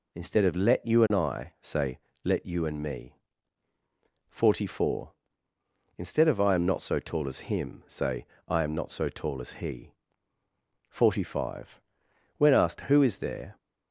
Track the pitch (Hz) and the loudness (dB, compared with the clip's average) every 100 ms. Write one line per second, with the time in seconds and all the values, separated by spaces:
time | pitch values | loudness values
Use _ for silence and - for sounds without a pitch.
0 | _ 87 90 110 98 82 104 131 117 117 | _ -8 0 2 2 2 2 2 2 4
1 | 113 101 76 53 64 _ - 76 69 65 | 4 2 0 -4 -10 _ -4 -2 -2 -6
2 | _ _ 90 92 92 87 80 76 76 64 | _ _ 0 0 0 -2 -2 -2 -4 -6
3 | 58 _ _ _ _ _ _ _ _ _ | -10 _ _ _ _ _ _ _ _ _
4 | _ _ _ - 113 101 101 - 80 55 | _ _ _ 2 2 4 -4 0 0 0
5 | 57 _ _ _ _ _ _ _ _ - | -8 _ _ _ _ _ _ _ _ -8
6 | 90 - 160 101 101 92 87 87 - 76 | -4 0 2 2 2 2 0 0 -2 -4
7 | - 80 69 65 - 101 69 50 - - | -2 -4 -4 -6 -4 -4 -4 -10 -14 -4
8 | 69 62 - _ - 85 78 78 - - | -4 -4 -10 _ -4 -2 0 -4 -4 -2
9 | 76 - 78 67 64 - 82 62 - _ | -2 -4 -6 -6 -8 -8 -8 -8 -14 _
10 | _ _ _ _ _ _ _ _ _ - | _ _ _ _ _ _ _ _ _ 2
11 | 117 104 87 - 60 50 - - _ _ | 2 2 -4 -4 -4 -8 -14 -20 _ _
12 | _ _ _ _ 147 123 85 - - 147 | _ _ _ _ 4 4 2 -2 2 4
13 | 135 - 71 53 76 - _ _ _ | 4 0 -6 -6 -10 -16 _ _ _